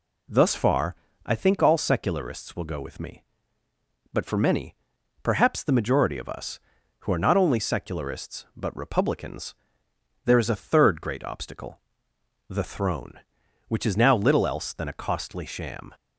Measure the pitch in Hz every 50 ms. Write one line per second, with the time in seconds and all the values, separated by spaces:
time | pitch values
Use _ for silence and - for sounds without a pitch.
0 | _ _ _ _ _ - 101 117 160 - - - - 107 78 67 76 87 - _
1 | _ _ _ _ _ - 117 - - 185 202 - 160 147 165 160 - - 135 -
2 | - - 85 73 64 62 69 - - - - 90 85 80 78 73 67 - - -
3 | 82 76 - - _ _ _ _ _ _ _ _ _ _ _ _ _ _ _ _
4 | _ _ - 110 - - 110 101 113 165 170 85 67 - _ _ _ _ _ _
5 | _ _ _ _ _ - 107 104 226 254 - - - - 135 123 107 107 127 147
6 | 123 82 71 64 57 - - - - - - - _ _ _ _ _ _ _ _
7 | - - 87 85 92 120 170 196 190 165 131 110 - - 120 101 _ - 92 82
8 | 71 67 65 - - - - - - _ _ - - 85 - - 71 _ - 175
9 | 202 180 85 - - - 50 - - - - _ _ _ _ _ _ _ _ _
10 | _ _ _ _ _ 123 123 120 107 110 107 - - - - 156 143 110 85 80
11 | - 78 69 67 - 50 55 - - - - - - 57 - _ _ _ _ _
12 | _ _ _ _ _ _ _ _ _ _ 95 101 90 - - - 101 95 85 69
13 | 52 - - - _ _ _ _ _ _ _ _ _ _ 117 107 - 117 92 101
14 | 117 135 127 104 104 160 156 127 95 76 65 76 - - - - 82 71 71 -
15 | - - 90 85 - - - 90 82 - - - 85 69 55 - - - - _
16 | _ _ _